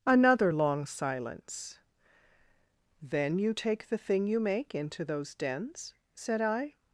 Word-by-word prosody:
Another 255 -6 +8
long 145 -2 +2
silence. 130 -5 -6 1.2
"Then 145 +3 0
you 220 +3 +2
take 220 +1 -2
the 225 - 0
thing 200 -2 +1
you 225 +2 +2
make 220 +6 -1
into 150 +3 -5
those 145 -3 -5
dens?" 175 - -5 0.2
said 225 -2 -2
I. 235 +7 -1
200 Hz, 130 wpm, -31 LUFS, 145-225 Hz, 1.2 s, Another